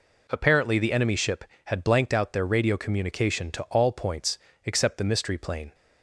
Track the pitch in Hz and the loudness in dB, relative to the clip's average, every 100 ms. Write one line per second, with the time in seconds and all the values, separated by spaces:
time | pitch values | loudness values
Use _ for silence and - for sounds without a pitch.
0 | _ _ _ - 147 151 113 110 110 120 | _ _ _ 0 4 4 4 0 2 2
1 | 117 98 - 92 - _ - 98 110 120 | 0 0 -2 -4 -8 _ -6 -2 2 2
2 | 127 110 104 101 92 113 113 101 - 101 | 4 0 0 -2 0 2 2 0 -2 -2
3 | 92 - 110 - 85 - - 117 123 - | -2 0 0 0 -6 -8 -2 2 2 0
4 | 101 80 - - _ _ - - 123 - | -6 -4 -6 -8 _ _ -6 -2 -2 0
5 | 101 110 - 90 - 82 76 _ _ _ | -2 -2 -2 -6 -6 -10 -10 _ _ _